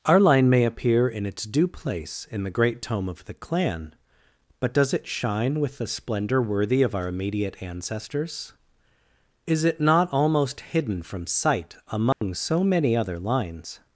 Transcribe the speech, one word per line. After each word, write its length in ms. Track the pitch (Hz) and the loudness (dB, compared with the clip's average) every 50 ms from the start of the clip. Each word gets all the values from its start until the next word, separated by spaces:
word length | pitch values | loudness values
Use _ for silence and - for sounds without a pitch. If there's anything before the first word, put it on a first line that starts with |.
| _ | _
Our 120 | - 165 196 | 6 6 6
line 300 | 202 175 139 135 131 127 | 8 8 8 8 8 6
may 140 | 127 123 120 | 6 6 4
appear 440 | 117 113 - - 120 117 120 123 | 2 0 0 0 2 4 4 4
in 200 | 127 - 107 101 | 2 0 -4 -6
its 160 | 101 95 - - | -6 -6 -8 -12
due 240 | 107 107 143 175 | -2 0 0 0
place 580 | 180 - - - 147 101 85 76 - - - - _ | 0 -2 -8 -6 -6 -6 -6 -8 -10 -12 -14 -12 _
in 100 | 113 101 | -6 -6
the 80 | 98 98 | -6 -4
great 320 | 90 - 117 120 113 120 | 0 0 0 0 0 -4
tome 260 | - - 120 101 95 | -6 -4 -4 -4 -2
of 160 | 92 90 - - | -4 -6 -8 -12
the 100 | - - | -16 -14
clan, 580 | _ - - 165 180 185 127 87 80 78 76 _ _ _ _ _ _ _ _ _ _ _ _ _ _ | _ -8 -4 -2 -2 0 -2 -2 -4 -8 -12 _ _ _ _ _ _ _ _ _ _ _ _ _ _
but 140 | - 123 127 | -6 0 2
does 220 | 143 139 131 - | 2 2 2 0
it 100 | - - | -4 -4
shine 540 | - - - - 113 104 107 117 123 147 156 | -8 -8 -4 -4 -2 -2 0 0 -2 0 -2
with 180 | 147 127 127 | -4 -4 -4
the 80 | - 117 | -8 -8
splendor 560 | 104 - - _ - 113 101 104 104 131 131 | -8 -8 -10 _ -4 -2 -2 -2 0 0 0
worthy 400 | 120 104 104 101 104 104 127 135 | 0 0 0 0 2 2 4 2
of 140 | 131 113 107 | 2 2 0
our 120 | 95 90 | -2 -4
immediate 540 | 90 90 92 95 101 98 104 104 98 - - | -4 -4 -4 -4 -2 -2 -2 -4 -4 -6 -10
ancestors? 920 | 95 90 85 87 87 - 113 107 - - - 143 160 165 - - - - _ _ _ _ _ _ _ _ _ _ _ _ _ _ _ _ _ _ _ | -10 -10 -8 -10 -8 -8 -8 -8 -8 -6 -6 -6 -6 -6 -8 -14 -14 -16 _ _ _ _ _ _ _ _ _ _ _ _ _ _ _ _ _ _ _
Is 180 | - 160 156 156 | -2 0 2 2
it 160 | 165 160 - | 0 0 2
not 300 | 151 156 160 170 180 175 | 2 4 4 4 2 2
almost 500 | - 135 147 156 156 147 143 131 - - | 0 2 2 2 2 2 0 0 -4 -12
hidden 420 | - - - 165 147 120 98 90 82 | -14 -4 -2 -2 -2 -2 -4 -4 -6
from 240 | - - 92 85 | -8 -8 -8 -6
sight 480 | - - - - 156 135 92 80 _ - - _ - | -6 -6 -2 0 0 0 0 -4 _ -20 -20 _ -6
among 420 | - 107 110 123 135 _ 110 95 90 | -4 0 0 0 0 _ -2 -4 -4
so 300 | - - - 160 170 190 | -6 -4 -2 0 0 2
many 340 | 196 185 170 151 120 113 | 2 2 2 2 2 2
other 220 | 117 107 104 87 85 | 0 0 -2 -6 -6
lines? 640 | 90 104 123 135 104 85 82 80 80 - - - _ _ _ | -2 -2 -2 -2 -2 -4 -8 -12 -14 -16 -20 -20 _ _ _